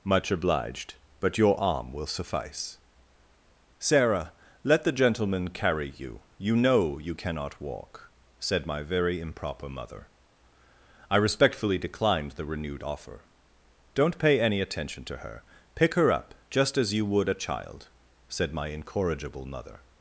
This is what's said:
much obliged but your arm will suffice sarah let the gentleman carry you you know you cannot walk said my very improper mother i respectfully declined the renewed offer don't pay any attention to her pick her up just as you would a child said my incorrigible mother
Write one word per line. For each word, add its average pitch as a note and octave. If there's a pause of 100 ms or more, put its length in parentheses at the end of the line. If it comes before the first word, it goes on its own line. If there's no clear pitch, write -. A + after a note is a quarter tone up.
much F#2+
obliged D#2+ (240)
but F#2
your G#2
arm C2
will D2+
suffice - (960)
sarah A2+ (300)
let D#3
the E3+
gentleman G#2+
carry D#2
you B1+ (180)
you G#3+
know A#2+
you D#2
cannot D#2
walk - (260)
said E2+
my D2+
very F2
improper D#2
mother B1 (1040)
i G2
respectfully G#2
declined D#2+
the D2+
renewed D2
offer - (680)
don't D#3
pay D3
any G#2+
attention D2
to C2
her A1+ (320)
pick E3
her D3+
up - (160)
just C3+
as A2
you G#2+
would G2+
a F#2
child B1 (400)
said D#2
my D2+
incorrigible D2+
mother A#1+ (200)